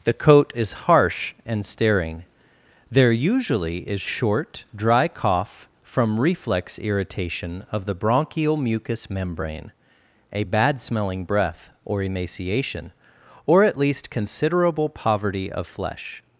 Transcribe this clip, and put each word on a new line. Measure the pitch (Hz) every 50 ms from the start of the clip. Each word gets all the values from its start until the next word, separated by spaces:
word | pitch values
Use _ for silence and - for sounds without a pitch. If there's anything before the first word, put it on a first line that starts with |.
| _
The | - 117
coat | - - 151 147 143 139 - -
is | 120 113 - -
harsh | - - - 170 147 101 85 - - - - - _ _
and | 113 113 104 101
staring, | - - - 113 110 107 95 82 80 80 85 90 _ _ _ _ _ _ _ _ _ _ _ _ _ 113
there | 135 127 120 117
usually | 117 131 180 240 262 233 - 135 101 85 82 85
is | 90 - - 101 98
short, | - - - - 127 107 104 127 165 _ - - - _ -
dry | 101 107 113 117 123 147
cough | 170 - - - 107 92 87 104 - - - - _ _ _ _
from | - - 135 117 110 107 110
reflex | 127 170 185 - - 117 101 90 - - - -
irritation | - 107 101 98 95 - - 104 92 85 - - - 85 85 92 - _
of | - 107 95
the | 101 95
bronchial | 87 - 107 117 135 156 - - 160 156 151 156
mucous | 151 135 117 110 113 _ - 117 - - -
membrane, | 101 95 92 90 85 82 80 80 78 76 - - _ _ _ _ _ _ _ _ _ _ _ _
a | - 104
bad | 107 - 113 107 117 139 147 123
smelling | - - 120 110 104 98 92 95 90
breath | - 101 104 95 82 80 - - - _ _ _
or | - 104 98
emaciation | 95 95 95 92 90 87 - - 92 90 101 127 135 - - 85 76 90 _ _ _ _ _ _ - - - - _
or | - 165 185 208
at | 208 - 135
least | 143 139 139 - - -
considerable | - 123 104 101 - - 147 156 170 180 175 175 160 156 151 151
poverty | - - - 113 107 101 104 101 95 98 95 92
of | - - 90
flesh. | - - - 92 82 82 - - - - - _ _ _